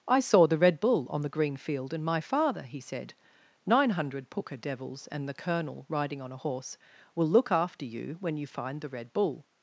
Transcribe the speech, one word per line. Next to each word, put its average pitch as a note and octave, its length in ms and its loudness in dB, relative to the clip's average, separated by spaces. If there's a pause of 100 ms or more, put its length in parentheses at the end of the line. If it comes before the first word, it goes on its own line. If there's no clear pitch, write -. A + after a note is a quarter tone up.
I C4 120 6
saw F#3 280 8
the D#3 100 4
Red E3 220 6
Bull G#3 320 2
on D3 100 -2
the C#3+ 80 -4
green D3 280 -2
field, C3+ 360 -4
and D#3+ 100 -4
my E3 180 0
father C4+ 420 0
he C3 180 -10
said: - 320 -10 (540)
'Nine B3 240 4
hundred C#3 400 -4
pukka - 260 -8
devils C3 500 -8
and C#3+ 220 -6
the C#3+ 60 -8
Colonel D3+ 520 -4
riding C#3+ 340 -2
on B2+ 100 -10
a C3 60 -12
horse B2+ 400 -6 (400)
will E3 100 4
look G3+ 240 4
after E3+ 340 0
you B2 360 -8
when E3 160 -2
you D3 100 -4
find C3+ 340 -6
the D3 80 -10
Red A#2+ 240 -10
Bull! D#3 320 0 (180)